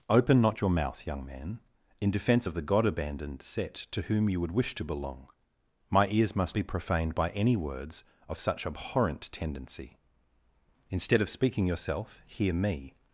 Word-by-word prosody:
Open 125 +3 +7
not 110 -1 +3
your 100 - +2
mouth, 80 -5 -1
young 70 -3 -6
man, 70 - -10 0.4
in 100 - +2
defence 120 +3 +3
of 90 -3 -4
the 85 - -4
God 105 +8 +3
abandoned 75 -6 -4
set - - -1
to - - -2
whom 105 -1 +1
you 90 -3 -1
would 85 -1 -3
wish 125 +3 +1
to - - -2
belong: 70 -2 -7 0.6
my 100 +1 +6
ears 105 0 +2
must 90 -3 0
be - - +1
profaned 80 -1 -2
by 85 0 +1
any 110 +5 +2
words 75 -4 -5 0.2
of - - -7
such - - +1
abhorrent - - -1
tendency. 70 -5 -5 0.9
Instead 95 +5 +5
of 105 - +1
speaking 115 -7 +2
yourself, 85 -1 -3
hear 95 -4 -1
me. 85 -7 -3
90 Hz, 175 wpm, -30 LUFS, 75-105 Hz, 0.9 s, Open